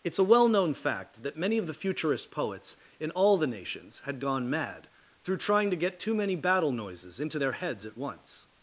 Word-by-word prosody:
It's 175 +1 0
a - - +8
well 235 +4 +8
known 195 -8 +4
fact 115 - -4
that 140 +2 -6
many 195 +7 +1
of 220 - -1
the 155 - -5
futurist 160 -1 0
poets, - - -3 0.2
in 155 0 -4
all 195 +3 +5
the 155 -3 +1
nations, 105 -8 -7
had 140 -2 -5
gone 135 -2 -1
mad, - - -3 0.3
through 190 +1 -2
trying 205 +1 +4
to 185 - +1
get 180 +2 -2
too 220 +4 +1
many 200 -3 0
battle 180 -2 +3
noises 95 -4 -7
into 150 +1 -3
their 135 -2 0
heads 125 - -5
at 110 +1 -12
once. 140 -1 -7
160 Hz, 215 wpm, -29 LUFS, 135-190 Hz, 0.3 s, a